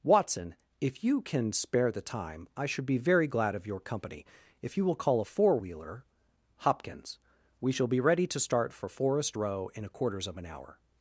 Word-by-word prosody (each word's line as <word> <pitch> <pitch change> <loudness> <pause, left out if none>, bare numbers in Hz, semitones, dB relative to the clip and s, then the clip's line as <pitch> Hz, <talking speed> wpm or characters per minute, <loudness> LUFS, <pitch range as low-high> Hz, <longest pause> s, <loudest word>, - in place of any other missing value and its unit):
Watson, 85 -1 +4 0.2
if 135 - -3
you 270 +3 +3
can 120 - -2
spare 125 +2 +3
the 100 - -7
time, 85 -8 -9
I 140 - -2
should 140 -1 -3
be 135 -2 +3
very 170 +6 +4
glad 115 -6 0
of 105 +1 -8
your 100 -2 -5
company. - - -9 0.3
If 120 - -9
you 195 - +2
will 180 -3 +2
call 120 -7 +2
a - - -5
four 200 - +4
wheeler, 90 - -8 0.5
Hopkins, - - -2 0.4
we 130 +2 0
shall 130 -1 +1
be 125 - +2
ready 170 +6 +5
to 145 - -2
start 120 -3 +2
for - - -9
Forest 135 0 0
Row 100 -3 -3
in 110 - -9
a - - -11
quarters 95 0 -3
of - - -11
an 90 - -11
hour." 70 -6 -15
120 Hz, 205 wpm, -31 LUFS, 100-140 Hz, 0.5 s, ready